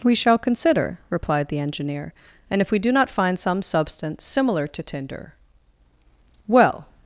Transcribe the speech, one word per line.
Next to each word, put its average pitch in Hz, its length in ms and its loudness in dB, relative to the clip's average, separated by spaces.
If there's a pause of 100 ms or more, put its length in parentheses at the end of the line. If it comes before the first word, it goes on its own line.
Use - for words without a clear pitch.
"We 240 120 4
shall 226 220 4
consider," 226 600 0 (100)
replied 147 400 -2
the 147 100 -4
engineer, 143 540 -6 (360)
"and 196 120 0
if 190 100 0
we 214 80 2
do 226 120 0
not 262 180 2
find 185 300 0
some 190 220 -2
substance 156 640 -4
similar 208 440 -2
to - 160 -10
tinder" - 520 -12 (1120)
"Well?" 208 400 4 (180)